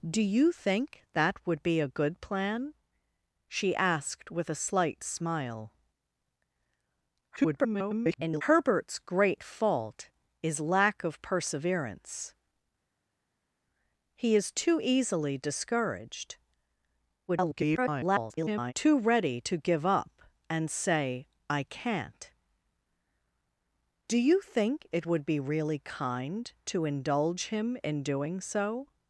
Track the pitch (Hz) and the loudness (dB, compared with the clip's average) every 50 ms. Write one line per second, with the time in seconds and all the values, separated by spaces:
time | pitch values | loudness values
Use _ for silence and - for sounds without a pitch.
0 | - 165 156 220 214 196 202 240 294 339 339 - - 202 190 208 269 - - - | -6 -2 0 2 2 4 4 6 4 4 4 2 0 0 2 2 0 -4 -8 -20
1 | _ _ _ 165 156 175 196 - _ 180 170 151 _ 170 165 160 147 131 _ - | _ _ _ 2 2 2 2 -2 _ -2 -2 0 _ 2 2 2 2 0 _ 0
2 | 147 147 175 _ - - 208 190 196 202 214 240 262 294 302 _ _ _ _ _ | 0 0 0 _ -8 -6 -4 -2 -2 -2 -2 -4 -6 -8 -10 _ _ _ _ _
3 | _ _ _ _ _ _ _ _ _ _ - - - 190 - - 185 185 170 151 | _ _ _ _ _ _ _ _ _ _ -6 -2 0 0 2 2 2 2 2 0
4 | - - - _ - - 165 170 165 - 156 - - - 214 190 175 151 - _ | -2 -8 -12 _ -14 -6 -6 -4 -4 -4 -4 -4 -4 0 2 2 2 2 -2 _
5 | - - - - 165 165 165 156 135 120 113 110 110 107 _ _ _ _ _ _ | -10 -10 -6 -4 -4 -2 -2 -2 -4 -4 -6 -8 -12 -14 _ _ _ _ _ _
6 | _ _ _ _ _ _ _ _ _ _ _ _ _ _ _ _ _ _ _ _ | _ _ _ _ _ _ _ _ _ _ _ _ _ _ _ _ _ _ _ _
7 | _ _ _ _ _ _ - - 277 160 147 - 277 233 214 196 196 202 214 220 | _ _ _ _ _ _ -2 0 2 2 2 2 0 0 0 -2 -2 -2 -2 0
8 | 233 233 - - 165 165 156 151 - - 311 330 - 269 208 151 - - - - | 0 0 0 0 -2 -2 -2 -2 4 4 4 6 6 4 2 2 0 -4 -12 -12
9 | _ - 180 185 202 196 165 _ - - - - 226 214 175 127 113 107 - - | _ -2 2 4 4 4 2 _ -8 -18 -6 0 0 2 2 0 -2 -6 -12 -16
10 | - - _ _ _ _ _ _ - 160 151 147 151 156 185 190 202 208 202 _ | -20 -20 _ _ _ _ _ _ -4 -4 -2 -2 -2 2 4 4 4 4 2 _
11 | - 170 147 - - - 196 175 - - - 139 147 175 185 175 143 113 92 - | -6 -6 -6 -6 -6 -4 -2 -2 -2 -4 -6 -2 -2 -2 0 0 -2 -6 -8 -12
12 | _ - - - - - _ _ _ _ _ _ _ _ _ _ _ _ _ _ | _ -14 -12 -12 -12 -14 _ _ _ _ _ _ _ _ _ _ _ _ _ _
13 | _ _ _ _ _ _ _ _ _ _ _ _ _ _ _ _ _ _ _ _ | _ _ _ _ _ _ _ _ _ _ _ _ _ _ _ _ _ _ _ _
14 | _ _ _ _ - 233 220 208 190 - _ - - 339 330 311 - 254 254 262 | _ _ _ _ 2 4 4 4 4 2 _ 0 2 2 2 2 2 2 2 2
15 | 247 - 196 165 147 143 139 135 - 147 143 - - - 233 233 226 180 104 90 | 2 0 0 0 0 -2 -4 -2 -4 -4 -4 -4 -4 -2 0 0 0 -2 -4 -6
16 | 113 123 - - - _ - _ _ _ _ _ _ _ _ _ _ _ _ _ | -8 -14 -14 -14 -14 _ -16 _ _ _ _ _ _ _ _ _ _ _ _ _
17 | _ _ _ _ _ - 180 165 185 160 - - 151 151 - - - - 147 - | _ _ _ _ _ -2 0 0 0 -2 0 0 0 2 2 2 2 0 0 0
18 | - - 196 - 113 110 - 156 160 214 208 214 120 123 123 - - 311 302 269 | 0 0 0 0 0 -4 -4 -4 -2 -2 -2 -2 -2 -4 -4 0 2 4 4 4
19 | 208 226 233 233 185 143 123 120 - - 185 160 - 180 170 151 147 185 196 156 | 4 4 4 4 2 0 -4 -4 -4 -4 -4 -2 2 0 0 2 4 2 2 2
20 | - - _ _ - - _ _ _ _ 160 160 160 156 - - - 196 170 156 | 0 -4 _ _ -20 -20 _ _ _ _ -2 -2 -2 -2 -4 -4 0 2 2 2
21 | 139 131 127 127 139 _ _ _ _ - 147 143 139 _ - - - 240 220 165 | 2 -2 -4 -6 -10 _ _ _ _ -2 -2 -2 -2 _ -10 -6 -4 -2 -2 -2
22 | 113 - - _ - - _ _ _ _ _ _ _ _ _ _ _ _ _ _ | -4 -8 -12 _ -20 -20 _ _ _ _ _ _ _ _ _ _ _ _ _ _
23 | _ _ _ _ _ _ _ _ _ _ _ _ _ _ _ _ _ _ _ _ | _ _ _ _ _ _ _ _ _ _ _ _ _ _ _ _ _ _ _ _
24 | _ - 226 240 240 277 349 392 - - - 247 202 220 285 320 - - - 170 | _ -2 0 2 4 6 4 4 2 -2 0 0 2 2 0 -2 -6 -4 -4 -4
25 | 156 165 170 160 143 - 156 147 135 135 151 156 151 151 156 139 _ - - - | 0 0 0 0 2 0 -2 0 0 0 -2 0 0 0 -2 -4 _ -12 -8 -4
26 | 143 127 123 123 131 139 180 220 240 - _ _ _ - - 185 160 151 143 139 | -2 -2 -2 -2 -4 -6 -6 -8 -8 -10 _ _ _ -4 -2 0 0 0 -2 -2
27 | 127 151 143 143 151 165 175 180 - - 220 214 214 240 247 - - 151 151 147 | 0 0 2 2 2 0 0 -4 -6 -4 -4 -2 -2 -4 -4 -4 -4 -4 -4 -2
28 | 135 147 139 139 143 156 180 190 - - - 208 202 208 226 254 277 _ _ _ | -2 -2 -2 -2 -2 -4 -6 -8 -8 -4 -4 -2 -2 -2 -4 -8 -10 _ _ _
29 | _ | _